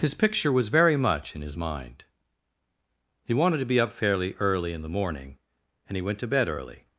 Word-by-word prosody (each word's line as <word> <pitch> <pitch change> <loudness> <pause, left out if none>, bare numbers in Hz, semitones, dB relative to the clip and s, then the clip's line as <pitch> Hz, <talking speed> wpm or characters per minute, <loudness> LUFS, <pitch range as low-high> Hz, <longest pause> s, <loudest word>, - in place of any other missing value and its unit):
His 150 -2 +1
picture 215 -9 +2
was 125 -4 +2
very 160 +3 +6
much 105 - 0
in 75 - -9
his 75 -1 -10
mind. 75 -7 -8 1.2
He 115 - -1
wanted 160 +4 +3
to 135 - -2
be 125 -1 +3
up 115 - 0
fairly 95 -3 0
early 95 -4 0
in 80 -2 -8
the 80 +4 -8
morning, 70 -9 -5 0.5
and 95 - -5
he - - -3
went 100 +2 -4
to - - -5
bed - - +2
early. 60 -1 -8
100 Hz, 205 wpm, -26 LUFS, 80-130 Hz, 1.2 s, very